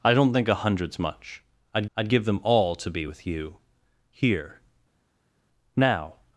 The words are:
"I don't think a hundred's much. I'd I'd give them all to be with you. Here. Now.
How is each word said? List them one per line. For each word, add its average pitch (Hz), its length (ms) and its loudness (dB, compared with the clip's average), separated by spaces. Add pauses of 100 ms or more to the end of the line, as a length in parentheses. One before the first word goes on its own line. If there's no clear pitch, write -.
"I 117 100 6
don't 131 200 4
think 120 140 0
a 107 80 4
hundred's 92 420 -2
much. - 460 -8 (300)
I'd 107 220 -2
I'd 110 140 -2
give 113 160 2
them 101 180 0
all 104 340 2
to - 140 -8
be 82 160 -6
with 76 220 -12
you. 80 300 -6 (540)
Here. 95 500 -4 (1160)
Now. 101 380 0 (220)